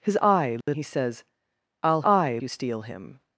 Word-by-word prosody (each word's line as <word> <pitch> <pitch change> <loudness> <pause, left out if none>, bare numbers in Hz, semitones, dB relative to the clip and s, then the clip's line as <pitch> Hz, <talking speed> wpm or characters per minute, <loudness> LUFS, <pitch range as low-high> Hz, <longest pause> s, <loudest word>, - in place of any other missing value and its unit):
His 210 0 0
eye 180 - +4
lit 145 +5 -4
he 150 +1 -4
says: 130 -5 -5 0.6
"I'll 160 -1 +3
eye 180 - +4
you 130 - -7
steal 120 -3 -6
him!" 115 +3 -15
135 Hz, 180 wpm, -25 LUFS, 120-160 Hz, 0.6 s, eye